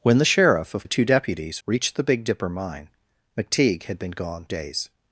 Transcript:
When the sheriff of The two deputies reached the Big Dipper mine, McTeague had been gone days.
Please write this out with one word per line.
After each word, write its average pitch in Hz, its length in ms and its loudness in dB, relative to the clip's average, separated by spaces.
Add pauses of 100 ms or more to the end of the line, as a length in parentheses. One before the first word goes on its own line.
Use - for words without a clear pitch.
When 120 140 6
the 147 80 4
sheriff 131 480 4
of - 140 -8
The - 60 -20
two - 160 0
deputies 90 600 0
reached - 320 -2
the 139 80 -2
Big 127 180 0
Dipper 104 280 -2
mine, 87 400 -8 (480)
McTeague 110 460 0
had 95 140 -8
been 92 120 -8
gone 85 380 -10
days. 76 420 -8 (220)